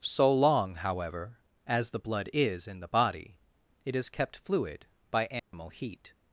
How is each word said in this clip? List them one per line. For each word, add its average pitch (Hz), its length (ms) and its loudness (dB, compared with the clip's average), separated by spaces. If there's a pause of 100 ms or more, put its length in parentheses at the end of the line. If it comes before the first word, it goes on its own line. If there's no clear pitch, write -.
So 135 300 4
long 131 420 4
however 87 640 -4 (300)
as 120 240 0
the 113 80 -4
blood 107 340 -4
is 107 340 0
in 98 120 -12
the 87 80 -12
body, 104 520 0 (460)
it 131 100 -4
is 127 140 0
kept - 280 -4
fluid 120 500 -4 (240)
by 113 160 2
animal 85 420 -10
heat. - 440 -12 (200)